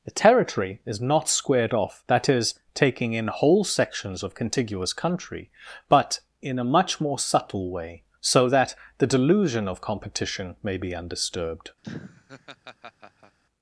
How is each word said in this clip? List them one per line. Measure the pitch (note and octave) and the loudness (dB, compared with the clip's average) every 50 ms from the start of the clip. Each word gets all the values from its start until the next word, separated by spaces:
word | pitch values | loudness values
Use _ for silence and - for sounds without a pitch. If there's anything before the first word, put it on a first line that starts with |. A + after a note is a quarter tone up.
| _ | _
The | - | -10
territory | _ - - G#3+ B3 A#3+ - - - A#2 G2 F#2+ F#2+ - _ | _ 6 6 8 8 6 2 0 -2 -4 -4 -4 -6 -10 _
is | A#2 A2 G#2 | -8 -6 -4
not | A#2+ C3 D3+ D#3 - - | 0 0 0 2 2 0
squared | - - - - C3+ B2 A#2 G#2+ B2 | -2 -2 0 2 2 2 2 2 0
off, | A2+ G#2+ - - - _ | 0 -2 -2 -6 -18 _
that | - - - - | 2 2 2 4
is, | - C3+ A#2+ A2+ - - _ _ _ _ | 2 2 2 2 -2 -4 _ _ _ _
taking | - D3+ C3+ - - B2+ A2+ A2+ | 2 2 2 2 -2 -6 -4 -4
in | A2+ A2 | -4 -4
whole | G#2 - - - C#3+ F3 G#3+ F#3+ | -4 -2 2 4 4 6 4 4
sections | - - - A#2+ - - - - G#2 F#2 F2 - | 0 0 0 0 0 -2 -10 -8 -8 -8 -6 -8
of | F#2 - | -10 -6
contiguous | - B2 A2 - - A#2+ G#2 G2+ F#2 F#2 - - | -6 -6 -2 -2 -2 -2 -2 -4 -4 -4 -6 -6
country, | - - E3+ F3+ F3 - - F2+ E2+ F2 _ _ _ - - - - _ _ | -4 -2 -2 -2 -4 -6 -10 -12 -14 -14 _ _ _ -20 -20 -20 -20 _ _
but | C#3+ C#3 B2 - - - _ _ _ _ | 4 4 4 2 -6 -8 _ _ _ _
in | - C#3+ B2+ | -8 -6 -6
a | B2+ A#2+ | -4 -2
much | B2 C#3 F3+ F#3 - - - | 2 2 2 2 2 -4 -4
more | D#3 D3 C#3 - | -4 -6 -4 -4
subtle | - - - D3 - - - G2+ F#2 F2+ | -2 0 0 0 0 -2 -6 -6 -4 -4
way, | F2+ F2 E2 E2+ E2+ E2 _ _ _ _ | -6 -8 -8 -10 -14 -18 _ _ _ _
so | - - - C3+ B2+ B2 | -4 4 4 4 6 6
that | B2+ C3+ B2 - - - - - _ _ | 4 2 2 2 -4 -16 -20 -20 _ _
the | C#3+ | 2
delusion | A#2+ C3 C3 B2+ C#3+ F#3 G#3+ G3+ D3 A#2 A2+ G#2 | 2 4 4 4 4 4 4 4 0 0 -2 -2
of | F#2+ F2+ - | -4 -6 -6
competition | - - G#2 G2 - G#2 _ - G#2 - - - F#2+ F2+ F2 _ | -6 -6 -6 -6 -8 -10 _ -6 -6 -6 -6 -8 -10 -10 -12 _
may | - G#2 F#2+ | -6 -6 -4
be | F#2+ G2 F2+ F2 | -4 -4 -6 -6
undisturbed. | E2+ F2 E2+ F2 - - - - F#2 E2+ E2 E2 D#2+ - - _ _ _ - - - - - _ _ _ _ C#3 B2+ _ - C3 _ _ C3 A#2+ _ - A#2 _ _ G#2+ G2+ _ _ - G2+ _ _ _ _ _ _ | -8 -8 -10 -8 -6 -6 -6 -4 -6 -6 -6 -6 -10 -14 -20 _ _ _ -14 -14 -14 -16 -18 _ _ _ _ -20 -20 _ -20 -20 _ _ -20 -20 _ -20 -20 _ _ -20 -20 _ _ -20 _ _ _ _ _ _ _